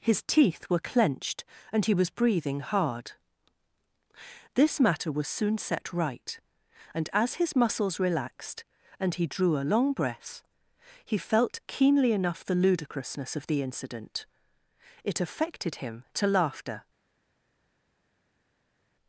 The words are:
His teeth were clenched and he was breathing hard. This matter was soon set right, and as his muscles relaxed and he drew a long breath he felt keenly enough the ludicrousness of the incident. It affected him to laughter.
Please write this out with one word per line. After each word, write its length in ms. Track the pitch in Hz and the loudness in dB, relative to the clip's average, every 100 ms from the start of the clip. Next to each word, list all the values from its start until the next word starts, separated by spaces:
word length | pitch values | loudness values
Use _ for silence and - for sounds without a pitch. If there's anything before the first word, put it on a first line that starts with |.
His 220 | - 214 | 4 2
teeth 420 | - 311 226 - - | 4 4 4 2 -2
were 140 | 175 | -2
clenched 640 | - 247 185 131 - - - - - | 0 2 2 0 -6 -10 -12 -20 -2
and 120 | 220 | 0
he 80 | 220 | 2
was 160 | 180 185 | 2 0
breathing 520 | - 240 190 143 139 | 2 2 2 0 -4
hard. 520 | - 202 156 120 - - _ _ _ _ _ _ _ _ _ - - - - | -2 0 0 -4 -12 -20 _ _ _ _ _ _ _ _ _ -20 -20 -20 -4
This 240 | - 302 - | 2 4 6
matter 320 | 226 156 165 | 4 4 -2
was 160 | 143 147 | -2 -2
soon 300 | - 208 214 | -2 0 0
set 360 | - 156 - | -2 -4 -4
right, 460 | 170 156 120 - - _ _ _ - - | -2 -2 -4 -12 -16 _ _ _ -20 -10
and 160 | - 160 | -6 -2
as 260 | 202 247 - | 0 0 0
his 140 | 339 | 0
muscles 440 | 254 233 - 196 - | 2 2 2 -2 0
relaxed 680 | 185 160 123 - - - - _ _ - | 0 0 -4 -10 -10 -10 -12 _ _ -4
and 160 | 185 | -2
he 120 | 175 165 | 0 -4
drew 320 | - 185 147 | 0 0 2
a 60 | |
long 280 | 139 214 277 | 2 2 2
breath 500 | 269 135 113 - - _ _ _ _ - - | 0 -2 -4 -14 -16 _ _ _ _ -20 -20
he 140 | - 208 | -4 -4
felt 440 | - 220 247 - - | 2 2 2 -4 -14
keenly 440 | - 269 285 247 | 2 4 6 4
enough 340 | 208 180 170 | 2 0 -4
the 100 | - | -2
ludicrousness 800 | 180 190 180 156 143 - - 131 147 | 2 4 2 -2 -8 -6 -6 -6 -6
of 100 | - | -2
the 160 | 147 | -2
incident. 640 | 135 - 127 117 110 - - _ _ _ _ _ - - | -2 -6 -8 -10 -10 -12 -12 _ _ _ _ _ -20 -8
It 180 | - - | -6 -2
affected 560 | 175 - 330 - 170 - | -4 -2 -4 -4 -8 -6
him 260 | 123 113 - | -10 -10 -8
to 120 | - 202 | -2 2
laughter. 580 | 196 156 - - 107 _ _ _ _ _ _ _ _ _ _ _ _ _ _ _ _ _ _ _ _ _ _ | 2 0 -2 -10 -10 _ _ _ _ _ _ _ _ _ _ _ _ _ _ _ _ _ _ _ _ _ _